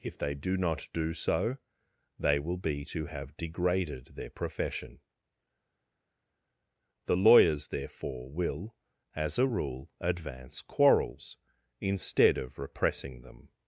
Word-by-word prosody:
If - - -7
they 70 - -2
do 90 +7 -2
not 85 -4 -1
do 80 0 -1
so, 115 - 0 0.6
they 70 0 +3
will 85 +5 -3
be 75 -5 -2
to 80 -1 -4
have 70 -1 -8
degraded 85 -4 -2
their - - -7
profession. - - -5 2.1
The - - +3
lawyers, 85 - +7
therefore, 65 -1 -6
will, 90 +6 -3 0.4
as 75 +7 -2
a 130 - +5
rule 65 - -3
advance 80 -8 -4
quarrels, - - +3 0.4
instead 95 -2 +3
of 65 +2 -7
repressing 70 -2 -2
them. - - -18
80 Hz, 120 wpm, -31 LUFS, 70-90 Hz, 2.1 s, lawyers